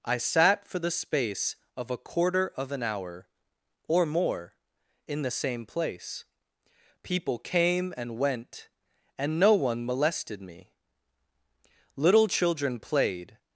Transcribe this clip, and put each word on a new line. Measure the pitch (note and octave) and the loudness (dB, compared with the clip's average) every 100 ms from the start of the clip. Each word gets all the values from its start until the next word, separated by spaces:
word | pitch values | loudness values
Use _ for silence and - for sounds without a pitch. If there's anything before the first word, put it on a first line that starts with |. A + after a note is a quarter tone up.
I | - B2 | -2 -2
sat | - E3 F3 G#3 | 0 4 4 4
for | - F3+ | -2 -4
the | E3+ | -4
space | - - D3 A#2 G2 - - _ - | -4 -2 0 0 -4 -6 -8 _ -10
of | A#2+ | -6
a | B2+ | -6
quarter | - - F3 F#3 F#3 - | -4 0 2 2 -2 -4
of | C3+ | -6
an | C3+ | -2
hour, | A#2 G#2 F2+ F2 - _ _ _ _ _ - | -2 -2 -6 -10 -14 _ _ _ _ _ 0
or | E3+ D#3+ | 2 4
more, | D#3+ E3+ F#2+ F2 _ _ _ _ _ - | 2 0 -2 -6 _ _ _ _ _ -8
in | D3+ | -4
the | C3+ | -2
same | - C#3 A#2+ A2+ | -2 -4 -4 -6
place. | E3+ D#3 F2+ - - - _ _ _ _ _ _ _ | -4 -4 -6 -12 -14 -16 _ _ _ _ _ _ _
People | - F3+ D#3+ A#2+ | -4 -4 -2 -4
came | - F3+ E3+ F3+ F#3 | 0 2 2 2 -2
and | B2+ A#2+ A#2 | -6 -6 -2
went, | C#3 A#2+ B2 - - _ _ _ _ | -2 -2 -8 -18 -20 _ _ _ _
and | - D3 D#3+ | -4 -2 4
no | G3 | 4
one | G3+ C3 A#2 | 6 2 -2
molested | A#2+ B2+ D3+ E3 - G2+ | -2 0 0 -2 -8 -10
me. | F#2+ E2+ - _ _ _ _ _ _ _ _ _ _ _ _ | -10 -14 -20 _ _ _ _ _ _ _ _ _ _ _ _
Little | - D#3 G#3+ A3 | 2 6 6 4
children | - F3 D#3 C#3 A#2+ | 2 0 2 -2 -4
played | - D3 A#2 F#2 F2 A2 _ | -2 2 2 0 -10 -18 _